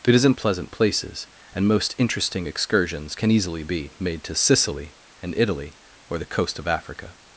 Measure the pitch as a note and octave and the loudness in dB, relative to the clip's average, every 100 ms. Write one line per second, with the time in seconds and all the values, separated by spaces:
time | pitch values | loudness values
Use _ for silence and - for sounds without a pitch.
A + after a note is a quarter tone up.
0 | - A#2+ C3+ - A2 F2+ - - A2 - | 6 6 6 2 0 -2 -6 2 2 2
1 | - - - - - G2 G2+ G#2+ - - | -6 -12 -16 -20 -12 0 4 4 2 0
2 | A#2+ - - F#2+ E2 - - G#2 F2 D#2 | 0 0 -4 -4 -6 -6 0 2 2 -4
3 | D2+ - A2 A2 F2+ E2 D#2 F2 C#2 - | -10 -2 4 4 2 -4 -4 -4 -6 -6
4 | F2+ E2 - D2+ - C3+ - C#2+ C#2+ - | -4 -4 -6 -2 4 4 2 -4 -10 -16
5 | - - F2 - A2 E2 D#2 - - - | -20 -12 -6 0 0 -2 -8 -14 -20 -20
6 | - E2+ D#2 - F2 - E2 E2 - - | -8 -8 -4 -2 -2 -4 -4 -4 -4 -14
7 | C#2+ - - | -14 -18 -20